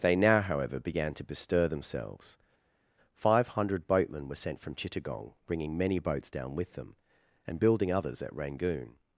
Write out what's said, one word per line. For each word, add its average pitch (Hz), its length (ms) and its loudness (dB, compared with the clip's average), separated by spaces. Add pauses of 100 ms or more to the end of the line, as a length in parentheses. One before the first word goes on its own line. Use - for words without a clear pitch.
They 90 140 4
now, 107 260 6
however, 71 380 -2
began 78 340 -4
to - 100 -10
bestir 85 440 0
themselves. 64 720 -8 (760)
Five 113 340 4
hundred 98 380 -2
boatmen 76 400 2
were 71 160 -8
sent 73 160 -6
from 71 160 -8
Chittagong, 57 600 -8 (120)
bringing 80 300 -2
many 92 220 2
boats 76 300 -2
down 65 240 -8
with 87 200 -6
them, 52 240 -12 (500)
and 78 140 -6
building 107 320 4
others 82 320 -2
at - 100 -10
Rangoon. 71 680 -4 (200)